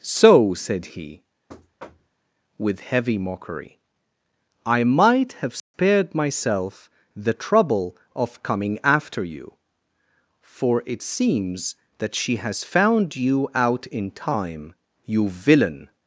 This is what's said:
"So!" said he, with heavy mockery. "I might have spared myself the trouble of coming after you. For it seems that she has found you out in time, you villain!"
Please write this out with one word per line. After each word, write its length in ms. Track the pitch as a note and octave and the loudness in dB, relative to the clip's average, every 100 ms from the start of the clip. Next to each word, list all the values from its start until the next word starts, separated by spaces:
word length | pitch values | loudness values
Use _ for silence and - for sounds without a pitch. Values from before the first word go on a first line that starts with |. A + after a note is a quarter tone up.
"So!" 520 | - - A3 E3+ G#2 | -8 6 8 8 6
said 420 | F2+ - F#2+ F2 - | -2 -6 -6 -6 -14
he, 240 | D2+ D#2 _ _ _ - _ _ - _ _ _ _ _ _ - | -14 -16 _ _ _ -20 _ _ -20 _ _ _ _ _ _ -4
with 220 | G#2 F#2+ | -4 -4
heavy 400 | - B2+ A#2+ G#2+ | -2 -2 0 -2
mockery. 600 | F#2+ F2+ - D#2 - _ _ _ _ _ _ _ _ _ A#2 | -4 -8 -10 -12 -12 _ _ _ _ _ _ _ _ _ -2
"I 200 | A#2+ A#2+ | 2 2
might 480 | C#3 G#3+ B3+ B3+ - | 4 4 4 -2 -6
have 100 | B2+ | -8
spared 640 | - _ - F#3 G3+ F#3 D#3 | -8 _ -2 2 2 0 -2
myself 760 | D3 - B2 G2+ F#2+ - _ _ _ - | -2 -2 -2 -2 -4 -10 _ _ _ -4
the 180 | G#2 | -4
trouble 640 | A2+ - G#3+ E3+ G#2+ F2+ _ _ | -4 2 2 4 0 -2 _ _
of 300 | - A#2+ - | -4 -4 -4
coming 340 | - G#2 G#2 G#2 | -6 -4 -2 -2
after 400 | C#3 D3+ - - | 2 2 0 -8
you. 300 | F2+ D2 C2 _ _ _ _ _ _ _ _ _ | -8 -10 -16 _ _ _ _ _ _ _ _ _
For 420 | _ - B2+ A#2+ - | _ -4 0 0 -2
it 180 | A#2+ | -10
seems 760 | - - B3 C3 F#2+ F#2 - - _ _ | -8 -2 0 0 -2 -6 -10 -12 _ _
that 160 | G#2+ | -8
she 200 | - - | -6 -4
has 300 | A2+ A2+ G2+ | -4 -4 -8
found 500 | - - G#3+ A3+ F3 | -2 2 4 2 0
you 340 | C3+ B2+ C3+ C3+ | -2 0 0 0
out 320 | C3 B2 B2 - | 0 2 0 -4
in 240 | A#2 G2 | -6 -6
time, 640 | - - A2+ F2+ D#2+ D2+ - _ _ | -6 -4 -4 -4 -8 -14 -18 _ _
you 240 | - G#2+ G#2 | -4 -2 0
villain!" 600 | F2+ A#2 D3+ F#2+ C#2+ C#2 _ | 0 4 6 4 -4 -18 _